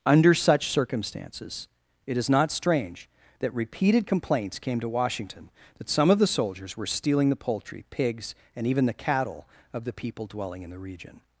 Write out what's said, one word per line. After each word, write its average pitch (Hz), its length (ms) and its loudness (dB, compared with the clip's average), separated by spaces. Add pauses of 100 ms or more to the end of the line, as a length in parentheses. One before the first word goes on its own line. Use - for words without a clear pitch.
Under 156 280 8
such 160 340 2
circumstances - 1000 -6 (380)
it 127 120 -4
is 120 120 -2
not 139 220 4
strange 123 580 -2 (300)
that 127 140 -4
repeated 190 520 2
complaints 123 540 -2
came 123 200 -4
to 117 100 -6
Washington 120 600 -4 (280)
that - 120 -12
some 151 220 4
of 202 80 6
the 208 80 6
soldiers 95 500 -4
were 107 80 -4
stealing 143 440 2
the 139 60 2
poultry, 107 540 -8
pigs, 117 460 -4 (200)
and 117 120 -4
even 131 180 2
the 117 80 0
cattle 127 540 -4 (260)
of 117 100 -8
the 117 100 -8
people 110 340 -8
dwelling 92 340 -8
in 90 80 -14
the 90 80 -14
region. 92 440 -14 (180)